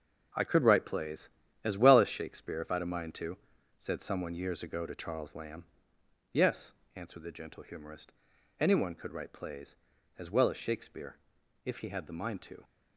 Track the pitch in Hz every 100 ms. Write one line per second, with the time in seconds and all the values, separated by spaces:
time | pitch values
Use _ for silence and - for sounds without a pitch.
0 | _ _ _ - - 165 120 101 - 92
1 | 78 78 - _ _ _ 110 98 131 127
2 | 104 - 80 - - 80 82 87 87 87
3 | 82 - 82 92 _ _ _ _ - 87
4 | - 95 85 85 92 85 85 85 82 -
5 | - 80 76 80 78 80 - _ _ _
6 | _ _ _ 143 175 - - _ _ 95
7 | 87 - 82 82 80 - 76 - 76 76
8 | - _ _ _ _ _ 165 190 92 85
9 | 85 80 73 - 82 71 71 - _ _
10 | _ - 87 107 117 80 - 117 - 78
11 | 69 - _ _ _ _ 127 123 104 95
12 | 80 82 107 98 - - - _ _